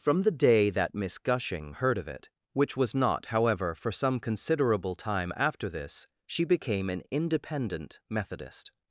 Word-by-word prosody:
From 175 +6 +3
the 215 - +5
day 110 - +6
that 95 -2 0
Miss 95 -3 -3
Gushing 90 - -2
heard 130 -4 +2
of 90 - -9
it - - -12 0.2
which 140 +1 +2
was 130 -2 +1
not 130 -2 +2
however 110 -7 +2
for 115 +7 -4
some 130 +4 +1
considerable 110 - +1
time 95 -3 -2
after - - 0
this 70 - -4 0.2
she 170 - 0
became 115 - +1
an 90 0 -4
Independent 145 - -2
Methodist. - - -5
115 Hz, 160 wpm, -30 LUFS, 95-135 Hz, 0.2 s, day